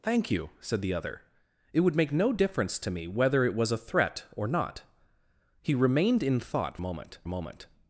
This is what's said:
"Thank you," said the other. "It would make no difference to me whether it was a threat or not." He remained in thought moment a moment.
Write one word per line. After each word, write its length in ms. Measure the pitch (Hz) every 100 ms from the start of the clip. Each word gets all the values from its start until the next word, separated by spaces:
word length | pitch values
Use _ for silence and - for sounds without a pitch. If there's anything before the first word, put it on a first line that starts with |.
"Thank 280 | - 233 -
you," 180 | 92 76 -
said 220 | - 107
the 120 | 95
other. 280 | 87 82 - _ _ _ _ _
"It 80 | 160
would 140 | 180
make 160 | 151 151
no 220 | 147 226
difference 460 | 233 117 - 98 -
to 120 | -
me 160 | 87 82
whether 380 | 104 131 135
it 100 | 123
was 160 | 104 113
a 60 | 113
threat 480 | - 180 101 - -
or 120 | - 107
not." 360 | 165 113 - - _ _ _ _ _ _ _
He 120 | -
remained 500 | 131 131 135 208 247
in 160 | 139 123
thought 380 | - 139 76 -
moment 380 | 90 82 - -
a 60 | 85
moment. 380 | 90 76 - - _